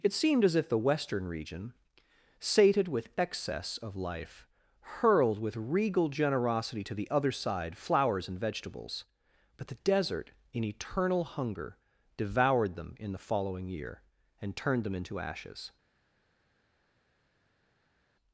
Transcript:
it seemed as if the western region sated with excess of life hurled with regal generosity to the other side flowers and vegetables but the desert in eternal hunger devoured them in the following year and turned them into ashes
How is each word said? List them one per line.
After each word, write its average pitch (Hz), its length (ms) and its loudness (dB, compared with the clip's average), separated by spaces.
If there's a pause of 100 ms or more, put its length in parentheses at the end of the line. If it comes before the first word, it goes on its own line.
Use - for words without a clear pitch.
it 202 120 2
seemed 294 300 4
as 170 120 6
if 160 120 2
the 113 160 2
western 120 420 0
region 85 480 -8 (680)
sated 202 480 6
with 123 320 -4
excess - 580 -4
of 101 180 -10
life 87 520 -8 (340)
hurled 147 560 4
with 110 180 -4
regal 175 540 2
generosity 123 760 0
to 117 100 -8
the 104 160 -4
other 139 200 2
side 87 460 -4
flowers 131 500 0
and 92 120 -6
vegetables 98 640 -6 (540)
but - 100 -12
the - 140 -12
desert 190 500 0 (220)
in 117 100 0
eternal 180 600 0
hunger 104 540 -6 (400)
devoured 110 580 2
them 82 220 -10
in 107 140 -6
the 95 60 -6
following 95 520 -4
year 80 320 -8 (400)
and 98 140 -6
turned 127 280 0
them 98 120 -2
into 92 240 -6
ashes - 520 -10 (2750)